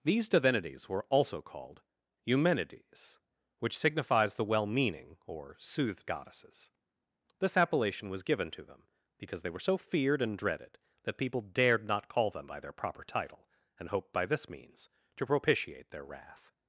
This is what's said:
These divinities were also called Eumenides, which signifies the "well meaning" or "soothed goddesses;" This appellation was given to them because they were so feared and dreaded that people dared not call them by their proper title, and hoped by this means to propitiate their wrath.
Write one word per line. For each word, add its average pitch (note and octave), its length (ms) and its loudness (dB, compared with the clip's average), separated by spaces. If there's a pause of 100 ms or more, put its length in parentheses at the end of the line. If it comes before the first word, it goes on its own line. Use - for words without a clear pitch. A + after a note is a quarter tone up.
These G#3+ 260 2
divinities A2+ 600 2
were F#2+ 200 -2
also C3+ 340 2
called C2+ 400 -14 (420)
Eumenides, C3+ 920 0 (400)
which A#2 180 -2
signifies C3 560 2
the A2 140 -2
"well G#2+ 180 4
meaning" G#2 520 -2 (100)
or D2+ 320 -10
"soothed - 480 -4
goddesses;" - 640 -10 (680)
This F#3 180 0
appellation A#2+ 540 4
was F#2+ 140 -6
given G2 280 0
to - 120 -12
them - 240 -20 (320)
because F2+ 240 -8
they F2 80 -4
were E2+ 160 -4
so F#3+ 100 4
feared C#3+ 460 0
and G#2+ 160 0
dreaded E2+ 400 -4 (260)
that - 140 -6
people C3 240 -2
dared A2+ 440 2
not G#2 220 -2
call A2 220 2
them C#2+ 180 -8
by C#2+ 160 -10
their C#2+ 140 -10
proper - 320 -6
title, - 420 -8 (320)
and F2 80 -10
hoped G2 240 -4
by F2+ 140 0
this C3+ 240 -2
means B1+ 400 -14 (260)
to C3+ 100 -4
propitiate B2 680 0
their D2 120 -10
wrath. C#2+ 480 -16 (180)